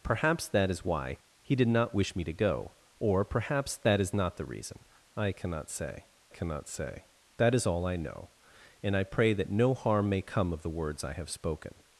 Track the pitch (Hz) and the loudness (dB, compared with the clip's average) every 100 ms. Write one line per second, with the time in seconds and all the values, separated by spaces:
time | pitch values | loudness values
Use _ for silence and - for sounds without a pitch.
0 | - 113 156 165 - 104 95 87 92 80 | -2 0 2 0 0 2 2 0 -2 -2
1 | 65 71 _ _ - 131 120 117 117 104 | -2 -10 _ _ -2 2 4 4 2 0
2 | 95 92 82 80 104 65 50 - _ _ | 0 -2 -6 0 0 0 -4 -14 _ _
3 | 113 95 101 120 - 143 131 - 117 101 | 2 2 2 -2 0 -2 -2 0 2 4
4 | 95 101 87 - 71 53 - - - - | 2 0 -2 -2 -10 -8 -12 -16 -20 -20
5 | _ - 104 - 92 80 - - 76 - | _ -4 -4 -2 -4 -6 -8 -8 -8 -8
6 | - _ _ - 85 76 - - 71 - | -16 _ _ -8 -6 -6 -8 -8 -8 -10
7 | - _ _ - 117 123 104 87 90 90 | -18 _ _ 2 4 4 2 0 0 -2
8 | 73 50 - _ - - - - 104 98 | -4 -8 -16 _ -20 -20 -20 -6 -2 0
9 | 95 - 113 104 - 101 123 127 117 104 | 0 2 2 2 0 2 2 2 2 4
10 | 101 98 - - 90 82 85 80 78 76 | 4 0 0 0 0 -2 -4 -4 -4 -4
11 | 71 76 76 - 85 76 - - _ | -8 -8 -8 -6 -6 -6 -10 -18 _